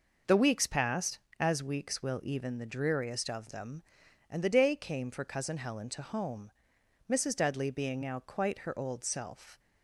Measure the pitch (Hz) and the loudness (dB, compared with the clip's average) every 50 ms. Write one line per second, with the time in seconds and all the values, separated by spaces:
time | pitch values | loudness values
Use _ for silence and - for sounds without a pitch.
0 | _ _ _ _ _ - 190 202 254 285 247 - - - - 147 123 120 123 175 | _ _ _ _ _ 6 8 8 8 6 6 4 0 2 2 2 2 2 0 0
1 | - - - - _ _ - _ 170 165 165 139 139 139 143 143 135 - - - | -2 -4 -6 -8 _ _ -4 _ 2 2 2 2 0 -2 -4 -4 -4 -6 -8 -4
2 | - 135 131 120 - - 143 131 123 127 123 120 120 113 117 127 143 156 160 143 | -2 -2 -2 -2 -2 -2 -4 -2 -2 -4 -4 -4 -6 -6 -4 0 2 2 2 2
3 | 123 117 120 127 - - 117 113 113 - - 107 104 117 135 165 - - _ - | 0 -2 -4 -4 -4 -4 -6 -8 -8 -10 -10 -10 -8 -8 -10 -12 -14 -18 _ -20
4 | - - - _ _ _ - 170 170 202 196 254 262 285 302 285 - - 156 131 | -20 -20 -20 _ _ _ -4 0 0 6 8 8 8 6 4 0 -4 -4 -4 -2
5 | 127 123 - - 135 - - 135 131 - 160 147 127 127 113 107 107 123 - - | -2 -4 -4 -6 -8 -4 -4 -4 -2 -2 -4 -4 -4 -6 -6 -6 -6 -8 -8 -10
6 | 135 - - 220 202 147 120 104 101 104 _ _ _ _ _ _ _ _ _ _ | -8 -6 -4 -4 -4 -4 -6 -8 -10 -14 _ _ _ _ _ _ _ _ _ _
7 | _ - 247 254 - 294 240 - 170 147 135 135 135 139 135 147 139 135 131 131 | _ 0 0 0 2 0 0 2 2 2 2 0 -2 -2 0 0 -2 -2 -2 -2
8 | 139 135 131 127 - - - - 190 202 - - - 170 - - 135 131 127 123 | -2 -4 -4 -6 -8 -6 -2 0 0 0 0 -2 -6 -6 -4 -4 -4 -4 -4 -4
9 | - - - 139 117 87 - - - - - _ _ _ _ _ | -4 -4 -4 -4 -6 -8 -10 -14 -18 -20 -20 _ _ _ _ _